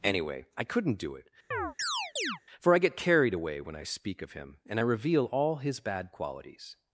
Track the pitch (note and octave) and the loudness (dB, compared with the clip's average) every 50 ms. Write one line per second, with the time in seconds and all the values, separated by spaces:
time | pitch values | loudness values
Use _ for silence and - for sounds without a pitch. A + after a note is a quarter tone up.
0 | - G2+ G2 F2+ D#2+ D2+ C#2 C2 B1+ _ _ - A#2 - - A#3+ G#3+ E3 G#2+ F#2 | 2 2 2 2 0 -2 -4 -6 -10 _ _ -6 -6 -2 -2 0 2 2 0 0
1 | - D2 C#2 C2 - - _ - _ _ B4+ G#4+ F#4 E4+ C#4+ - F#5+ - - A#5 | -2 -6 -8 -10 -16 -20 _ -20 _ _ -4 -4 -4 -4 -4 -4 -4 -2 -2 -4
2 | G5+ E5 - - G#4 C#4+ G3+ D#3+ _ - - - - F3 F3 E3 F3 F3+ - - | -6 -6 -6 -6 -4 -4 -6 -8 _ -20 -20 2 6 6 6 8 6 2 0 0
3 | - F3+ E3+ D#3+ C3+ A#2 F#2 E2+ E2 D#2+ D2 C#2+ D2 E2 D#2 D2+ D2 - - - | 4 6 6 6 6 4 2 0 -2 -4 -4 -6 -8 -8 -10 -10 -8 -8 -10 -6
4 | _ G2+ F2+ - - - - D#2+ C#2+ C#2 C#2+ - _ - G#2 A2+ A2+ A#2+ A#2+ G#2+ | _ -6 -6 -6 -10 -10 -10 -12 -12 -12 -16 -20 _ -4 0 2 2 2 2 2
5 | A2+ D#3+ E3+ D3 B2 - - C3+ D3 D#3 D#3+ C#3 C3 C#3+ C3 - _ G#2+ G2 F#2 | 2 2 4 4 2 2 0 0 0 0 0 -2 -2 -4 -4 -2 _ -4 -2 -2
6 | F#2 F#2 - - E2+ C#2+ C2+ C#2 - C#2 - - - - - _ _ _ | -6 -8 -8 -6 -6 -6 -6 -10 -12 -16 -18 -18 -18 -20 -20 _ _ _